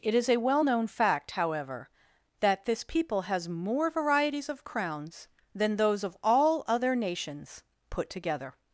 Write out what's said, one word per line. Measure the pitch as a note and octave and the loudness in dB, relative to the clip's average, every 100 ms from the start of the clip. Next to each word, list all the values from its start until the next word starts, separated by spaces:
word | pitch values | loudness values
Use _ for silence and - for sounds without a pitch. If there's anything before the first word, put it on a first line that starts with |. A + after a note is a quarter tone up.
It | A3 | 2
is | A#3 A#3+ | 2 4
a | A#3+ | 2
well | B3 C#4 | 4 4
known | D4 A#3 A3+ | 4 2 0
fact, | - G#3+ D3 - | 2 2 2 -2
however, | - E3+ D#3 C3+ B2 B2+ _ _ _ _ _ | -2 -2 -2 -4 -10 -10 _ _ _ _ _
that | G3+ F#3+ | 0 2
this | - A3+ | -2 -4
people | - E4 E4 G3+ | -2 -2 0 -2
has | F3+ F#3+ E3+ | -2 -4 -4
more | E3+ F#3 C4 D#4+ | -6 -2 0 0
varieties | D#4+ D4 C#4+ D4 C#4+ C#4 | -2 0 2 0 -2 -8
of | C#4 | -10
crowns | - A3+ F3+ D3+ D#3 - - _ _ | -8 -6 -4 -6 -10 -14 -20 _ _
than | F#3+ G#3+ G#3 | -2 0 2
those | G#3+ G#3 | 2 2
of | G3 - | -4 -2
all | A3 B3 D4+ D#4+ - | 2 4 4 2 0
other | A#3 B3+ | 0 2
nations | B3+ G3+ F3 - D3 - - _ _ _ | 0 -2 -4 -8 -10 -14 -20 _ _ _
put | - - | -6 -4
together. | F#3 E3+ D3 C3 _ _ | -6 -4 -4 -8 _ _